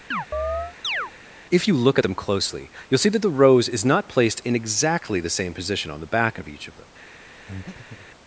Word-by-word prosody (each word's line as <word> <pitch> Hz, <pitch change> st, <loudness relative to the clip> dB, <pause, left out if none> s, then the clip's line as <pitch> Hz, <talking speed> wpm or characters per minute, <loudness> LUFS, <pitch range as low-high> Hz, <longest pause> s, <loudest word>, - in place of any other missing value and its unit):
If 180 Hz, +3 st, +3 dB
you 200 Hz, -, +4 dB
look 135 Hz, +1 st, +3 dB
at -, -, +5 dB
them 95 Hz, -, -2 dB
closely 100 Hz, 0 st, -3 dB, 0.2 s
you'll 130 Hz, -, +4 dB
see 210 Hz, -, +4 dB
that 225 Hz, 0 st, -1 dB
the 210 Hz, -, +2 dB
rose 135 Hz, -5 st, +6 dB
is 120 Hz, -, -3 dB
not 145 Hz, +10 st, +2 dB
placed 115 Hz, -5 st, +1 dB
in 120 Hz, 0 st, -2 dB
exactly 115 Hz, -, 0 dB
the 85 Hz, 0 st, -6 dB
same 90 Hz, -2 st, -2 dB
position 90 Hz, -1 st, -4 dB
on 75 Hz, 0 st, -12 dB
the 80 Hz, -, -12 dB
back 115 Hz, +3 st, 0 dB
of -, -, -13 dB
each 75 Hz, -1 st, -14 dB
of -, -, -21 dB
them. -, -, -23 dB
120 Hz, 190 wpm, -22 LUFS, 95-140 Hz, 0.2 s, rose